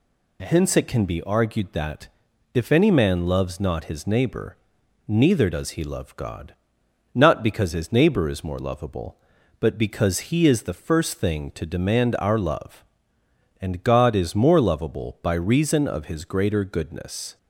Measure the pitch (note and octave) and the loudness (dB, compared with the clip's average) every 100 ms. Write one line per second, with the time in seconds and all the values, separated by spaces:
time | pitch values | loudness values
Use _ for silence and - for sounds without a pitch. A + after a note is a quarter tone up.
0 | _ _ _ _ F#2 E3 F#3 E3+ - B2 | _ _ _ _ 0 2 4 2 0 0
1 | F#2 E2+ F#2 G#2+ A2+ A2+ F#2+ F2 D2+ C#2 | 0 -2 -2 0 0 -2 -4 -6 -6 -8
2 | - _ _ _ _ B2+ - D3+ A3 D#3+ | -18 _ _ _ _ -4 2 4 6 4
3 | G#2 F2+ F2 F#2 F2+ F2 G2 D#2+ - D2+ | 4 2 2 0 0 -2 -2 -2 -6 -8
4 | - A2 C3 A1 G1+ - _ _ _ _ | -2 -2 -2 -6 -12 -16 _ _ _ _
5 | - G#2+ D3+ G3 G2 D#2 C#2+ - D2+ C2+ | -2 2 4 4 2 0 -8 -8 -8 -8
6 | C2 - A1 G#1+ - _ _ _ _ _ | -12 -12 -12 -12 -16 _ _ _ _ _
7 | _ A#2 D3+ - A2 - F#2 E2+ E2 A#2 | _ 4 6 6 -2 -2 -2 -2 0 4
8 | E3 A#2 D#2 C#2+ D#2+ C2+ C2+ C2+ C#2+ C2 | 4 2 -4 -4 -8 -8 -8 -8 -10 -10
9 | A1 _ _ _ _ _ A2+ G2+ G#2+ - | -14 _ _ _ _ _ -2 0 -4 0
10 | G2+ F2+ - E3+ D#3+ A#2 - F2+ - D#3+ | 0 0 -4 2 4 4 -2 -10 -2 0
11 | E3 - F#2 D2+ C#2+ - D#2+ F2 F#2 A#2 | 0 -4 -2 -2 -8 -10 -6 -2 0 2
12 | A#2+ - F#2+ A2 E2+ C#2 - - _ _ | 0 0 0 0 -2 -4 -10 -20 _ _
13 | _ _ _ _ _ _ F#2+ F2+ - A#2 | _ _ _ _ _ _ -8 -4 2 4
14 | B2 G#2 E2+ G#2 C3+ F3 G#2 D2+ D#2 C2+ | 4 2 0 2 4 4 4 0 -6 -8
15 | A#1+ - F2 E2+ F2 B2+ D3+ D#3 C#3+ D2+ | -10 -6 -2 -2 2 0 2 0 0 -4
16 | D2+ D#2+ - F#2+ G2+ G#2 F#2+ E2+ D2+ C#2+ | -6 -10 -4 -2 0 0 -2 -4 -6 -10
17 | - - - - | -14 -14 -14 -16